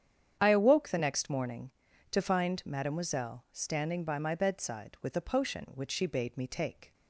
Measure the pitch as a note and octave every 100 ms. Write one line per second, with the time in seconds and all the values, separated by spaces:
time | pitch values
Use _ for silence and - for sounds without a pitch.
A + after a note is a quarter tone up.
0 | _ _ _ _ G#3 G#3 G#3+ D4+ - F3
1 | D3 - - C#3 B2 A#2+ B2+ _ _ _
2 | _ G3+ F#3 F#3 F3+ F3+ - C#3 C#3 D#3
3 | F3 C#3 A#2 B2 _ - - D#3 D#3 F3
4 | D#3+ D3 D#3 E3 G3 F#3+ - A2 G2+ -
5 | C3+ F3 - C4 C#4 - - C3 C3+ -
6 | F3+ C3+ B2 - B2+ - D3 - - _